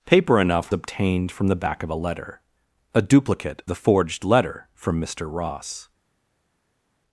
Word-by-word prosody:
Paper 170 - +6
enough 85 -2 +1
obtained 90 -2 -2
from 100 - -1
the 95 - +2
back 85 - -4
of - - -7
a 80 - -4
letter, 85 +1 -7 0.5
a 115 - +5
duplicate 140 +6 +2
the - - -4
forged 95 -6 +1
letter - - +2
from 80 - -3
Mister 80 0 -7
Ross. 85 +1 -8
90 Hz, 145 wpm, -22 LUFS, 85-100 Hz, 0.5 s, Paper